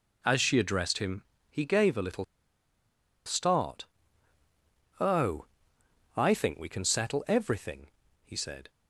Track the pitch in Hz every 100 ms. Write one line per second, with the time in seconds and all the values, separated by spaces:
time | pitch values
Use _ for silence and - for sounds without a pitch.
0 | _ _ 123 127 - 131 98 95 87 -
1 | 98 95 _ _ _ - 147 196 208 113
2 | 90 - 95 _ _ _ _ _ _ _
3 | _ _ - - 175 175 80 64 - _
4 | _ _ _ _ _ _ _ _ _ _
5 | 185 175 117 78 - _ _ _ _ _
6 | _ - 147 214 95 76 82 - 95 -
7 | 113 139 - 220 214 107 - 69 69 _
8 | _ _ _ - - 69 - _